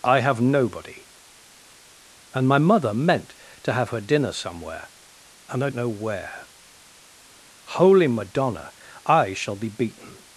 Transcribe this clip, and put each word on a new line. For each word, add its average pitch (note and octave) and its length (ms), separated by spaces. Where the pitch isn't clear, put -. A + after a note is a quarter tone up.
I B2+ 180
have B2 200
nobody: B2 680
and C3 140
my C#3 100
mother D3+ 360
meant C#3 420
to B2+ 100
have A#2 160
her A2+ 120
dinner B2 300
somewhere, D#2+ 600
and B2+ 140
I C#3 100
know A#2+ 160
where. G#2 580
Holy F#3 420
Madonna! A2 680
I C3+ 280
shall G2+ 220
be G#2+ 140
beaten." G2+ 540